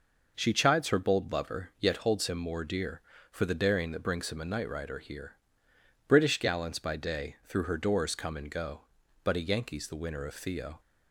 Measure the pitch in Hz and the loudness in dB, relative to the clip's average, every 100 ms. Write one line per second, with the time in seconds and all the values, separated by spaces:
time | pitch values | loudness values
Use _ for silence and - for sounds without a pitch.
0 | _ _ _ - 117 107 139 160 - 98 | _ _ _ -2 2 6 6 6 4 2
1 | 98 98 95 73 73 110 87 _ 98 87 | 4 4 2 -2 -2 -8 -8 _ 2 2
2 | 113 107 - 87 85 82 80 95 92 - | 0 0 0 -2 -4 -4 -4 -4 -4 -8
3 | _ - - - 90 82 98 101 82 80 | _ -20 -20 -2 0 2 2 2 -2 -4
4 | 87 85 - 80 82 110 80 71 71 67 | -2 -4 -4 -6 -4 -4 -4 -6 -8 -10
5 | - 71 69 _ _ _ _ _ _ _ | -10 -12 -12 _ _ _ _ _ _ _
6 | - 143 151 - 92 87 85 80 80 80 | 6 6 6 2 0 0 -4 -4 -4 -2
7 | 82 78 73 - - 98 87 82 101 101 | -4 -4 -6 -12 -4 -2 0 0 2 2
8 | 78 - 85 78 73 85 80 71 _ _ | 0 -4 -6 -6 -6 -6 -6 -8 _ _
9 | _ _ - 87 82 104 117 73 - 78 | _ _ 0 0 0 -2 -2 -8 -8 -6
10 | 82 76 71 - - 85 67 80 _ _ | -4 -4 -6 -6 -6 -6 -6 -12 _ _
11 | _ | _